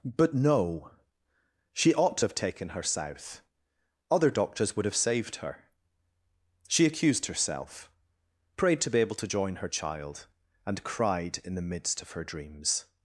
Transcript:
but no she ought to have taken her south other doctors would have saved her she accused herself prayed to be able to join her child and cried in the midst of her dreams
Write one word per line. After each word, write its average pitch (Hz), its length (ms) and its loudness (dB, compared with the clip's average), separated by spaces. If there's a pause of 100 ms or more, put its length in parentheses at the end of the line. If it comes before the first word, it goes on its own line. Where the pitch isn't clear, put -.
but 156 320 2
no 113 580 2 (800)
she 156 200 4
ought 151 240 4
to 113 80 4
have 104 120 0
taken 92 340 -4
her 85 140 -6
south - 580 -6 (720)
other 160 180 4
doctors 104 460 0
would 104 100 0
have 101 100 0
saved 117 420 0
her - 340 -12 (960)
she - 180 6
accused 151 400 2
herself - 680 -6 (640)
prayed 175 260 4
to 135 100 -2
be 120 80 6
able 110 160 2
to - 120 -6
join 98 320 0
her 95 120 -6
child 73 580 -6 (380)
and 101 180 -4
cried 90 640 -2
in 92 100 -6
the 87 120 -4
midst - 340 -4
of - 100 -18
her 82 140 -8
dreams 76 600 -6 (180)